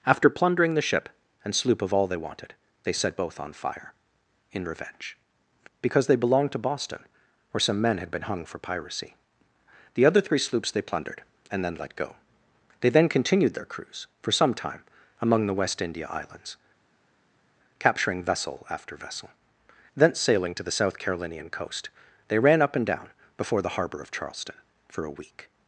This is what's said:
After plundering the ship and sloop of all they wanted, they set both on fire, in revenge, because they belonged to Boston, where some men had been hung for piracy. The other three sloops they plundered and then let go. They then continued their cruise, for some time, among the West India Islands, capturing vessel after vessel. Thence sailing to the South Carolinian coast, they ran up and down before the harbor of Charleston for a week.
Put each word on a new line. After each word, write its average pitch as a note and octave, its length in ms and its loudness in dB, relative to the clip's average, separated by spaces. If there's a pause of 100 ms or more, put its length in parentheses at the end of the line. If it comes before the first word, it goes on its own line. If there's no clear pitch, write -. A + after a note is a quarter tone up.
After C3+ 280 6
plundering F3 420 2
the D#3 80 2
ship - 280 -2 (360)
and G#2 100 -4
sloop A#2+ 260 2
of G2 120 0
all G2 140 4
they F2+ 100 -2
wanted, D#2 380 -12 (280)
they F2+ 100 -2
set - 260 -2
both E2+ 220 -4
on D2 120 -8
fire, - 420 -8 (600)
in F#2+ 120 -6
revenge, - 520 -10 (640)
because B2+ 260 2
they C#3+ 80 6
belonged B2+ 380 2
to B2+ 60 -6
Boston, C3+ 420 -6 (500)
where - 100 -2
some G2+ 200 0
men A2 160 2
had F2 140 -8
been E2 120 -6
hung F2+ 220 -6
for - 140 -16
piracy. - 580 -8 (760)
The B2 100 6
other F#3+ 160 8
three D#3+ 180 0
sloops - 320 -2
they G#2+ 100 -2
plundered - 420 -6 (280)
and F#2+ 140 -2
then E2+ 100 -4
let D2+ 220 -12
go. - 180 -6 (640)
They B2 100 4
then D#3 200 8
continued D3 460 2
their - 100 -8
cruise, - 420 -14 (140)
for A2 100 -2
some C3 240 4
time, - 280 -8 (380)
among A2+ 260 4
the G2 60 0
West F#2+ 280 -2
India E2 280 -6
Islands, - 460 -10 (1200)
capturing F#2+ 420 0
vessel F2 480 -4
after - 280 -12
vessel. - 320 -14 (680)
Thence D#3 240 4
sailing F2+ 360 2
to F#2 80 -10
the F2 80 -6
South G2 260 0
Carolinian E2 500 -6
coast, - 400 -10 (400)
they A2 120 2
ran D3+ 200 6
up C#3+ 160 2
and A#2+ 100 2
down - 260 -4 (260)
before G#2 240 0
the F2+ 140 -6
harbor E2 260 -4
of - 100 -14
Charleston - 440 -10 (320)
for - 180 -6
a D2+ 60 -8
week. - 360 -16 (200)